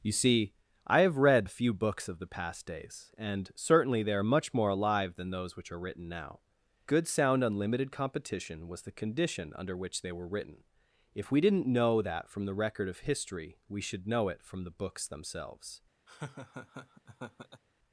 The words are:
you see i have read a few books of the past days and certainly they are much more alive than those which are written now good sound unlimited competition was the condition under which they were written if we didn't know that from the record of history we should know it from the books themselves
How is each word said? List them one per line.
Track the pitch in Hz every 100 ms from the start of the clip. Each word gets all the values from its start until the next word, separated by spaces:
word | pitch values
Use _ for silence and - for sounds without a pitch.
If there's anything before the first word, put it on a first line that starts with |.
you | 107
see | - 127 117 104 _ _ _ -
i | 143
have | 190 143
read | 143 127
a | 95 -
few | 120
books | 92 107 - -
of | 85
the | 87
past | - 87 -
days | - 80 - - - -
and | 107 98 92
certainly | - - 165 131 117
they | 107
are | 101
much | 104 147 -
more | 123 104
alive | 98 104 104 95
than | 87 92
those | 92 90 90
which | -
are | 85
written | 90 - 85
now | 85 78 - _ _ _ _
good | - 160 165
sound | - 139 131
unlimited | 120 101 101 123 135
competition | - 135 110 - 95 - 82 85
was | 87
the | -
condition | - 110 123 170 - 87
under | - 92 90
which | 92 -
they | 92
were | 87 87
written | 101 - 76 _ _ _ _ _
if | - -
we | 143
didn't | 196 190 131
know | 123 117 113
that | 92 82 -
from | -
the | 98
record | 98 107 - 95
of | 87
history | 147 139 - 90 78 - _
we | 101
should | - 101 95
know | 117 101
it | -
from | - 92
the | 90
books | - 98 - -
themselves | 76 78 85 76 - - - _ _ _ - 139 - 127 135 - 135 131 _ - - 120 _ 113 - _ _ _